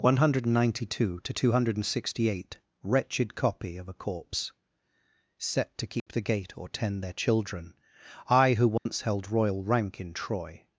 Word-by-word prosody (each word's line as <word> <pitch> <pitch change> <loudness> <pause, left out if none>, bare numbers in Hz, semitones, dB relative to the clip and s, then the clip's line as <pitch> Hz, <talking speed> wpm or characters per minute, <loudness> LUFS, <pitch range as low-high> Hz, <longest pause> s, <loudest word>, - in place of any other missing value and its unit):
One 130 +1 +6
hundred 135 -4 +4
ninety 115 -2 +2
two 95 -7 0
to - - -6
two 125 -3 +3
hundred 115 -4 +2
sixty 120 0 -1
eight 100 -5 -2 0.2
wretched 125 +1 +1
copy 95 -7 -1
of 90 +1 -11
a - - -11
corpse, - - -5 0.8
set - - -1
to - - -4
keep - - -7
the 120 - 0
gate 100 -3 -2
or 90 - -11
tend 100 -6 -3
their 90 - -6
children, 95 -7 -1 0.6
I 130 0 +8
who 120 +1 +5
once 115 0 0
held 100 -3 -2
royal 105 -4 +2
rank 105 -2 0
in 85 -3 -9
Troy. - - -6
110 Hz, 170 wpm, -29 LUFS, 95-120 Hz, 0.8 s, I